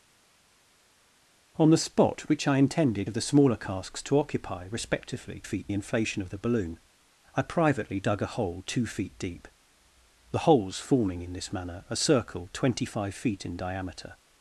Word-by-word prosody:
"On 155 -1 +7
the 160 - +9
spot 155 - +2
which 150 -1 +2
I 140 - +4
intended 135 -7 +3
of - - -6
the 115 - -2
smaller 140 -3 +6
casks 95 -3 -7
to 140 +1 +4
occupy 100 -10 -5
respectively - - -5
feet 100 - -6
the 100 - -3
inflation 105 +1 -1
of 90 - -11
the 100 - -10
balloon, 105 -7 -1 0.6
I - - +2
privately 130 - +1
dug 100 +1 -1
a - - -1
hole 90 +2 -4
two 120 +1 -1
feet 95 -3 -7
deep; 90 -3 -9 0.8
the - - -1
holes 95 0 +4
forming 95 -11 +1
in 90 +1 -11
this 90 - -7
manner 90 -1 -8
a - - -3
circle 90 +1 +2
twenty 130 -6 0
five 100 -3 -5
feet 100 0 -3
in 85 -2 -7
diameter. 90 -1 -8
100 Hz, 165 wpm, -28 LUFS, 90-135 Hz, 0.8 s, the